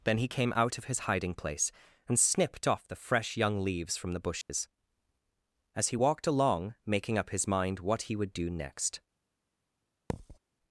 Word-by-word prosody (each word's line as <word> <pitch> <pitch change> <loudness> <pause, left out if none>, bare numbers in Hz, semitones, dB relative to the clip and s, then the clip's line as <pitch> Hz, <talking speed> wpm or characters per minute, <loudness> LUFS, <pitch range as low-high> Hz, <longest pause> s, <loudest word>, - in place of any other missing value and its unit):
Then 110 -1 +3
he 125 +3 +1
came 125 -1 0
out 115 +1 +3
of - - -11
his 130 -3 -1
hiding 90 -2 -1
place, 80 -5 0 0.4
and 120 - +2
snipped - - +5
off - - +1
the - - -9
fresh 115 -4 0
young 105 -3 +2
leaves 90 -4 -2
from 90 - -6
the 90 - -4
bushes - - -3 1.1
as - - +3
he - - -2
walked 140 +8 +2
along 135 - +2
making 105 +1 0
up 95 - -1
his 100 -1 0
mind 95 -1 0
what 110 +5 0
he 110 - -4
would 100 -2 -3
do 85 -2 -4
next. 75 -6 -3
105 Hz, 175 wpm, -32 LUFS, 90-120 Hz, 1.1 s, snipped